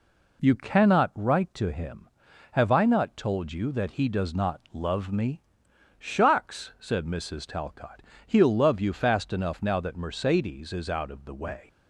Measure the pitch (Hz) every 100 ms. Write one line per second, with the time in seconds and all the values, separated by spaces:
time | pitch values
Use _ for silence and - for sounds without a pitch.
0 | _ _ _ _ 135 123 - 190 208 180
1 | 127 - 107 156 190 - 95 76 82 -
2 | - _ _ - - 135 110 135 226 226
3 | 101 - 113 98 82 82 123 127 92 -
4 | 135 104 90 85 95 80 _ 80 85 95
5 | 95 101 117 160 _ _ _ _ _ _
6 | - - 240 302 - - - _ - 101
7 | 80 87 - 78 - 85 73 - - -
8 | - - _ 220 151 107 147 107 101 90
9 | 123 110 - 98 92 78 104 95 87 82
10 | 85 - 131 175 113 67 80 92 82 82
11 | 73 69 69 67 71 - - _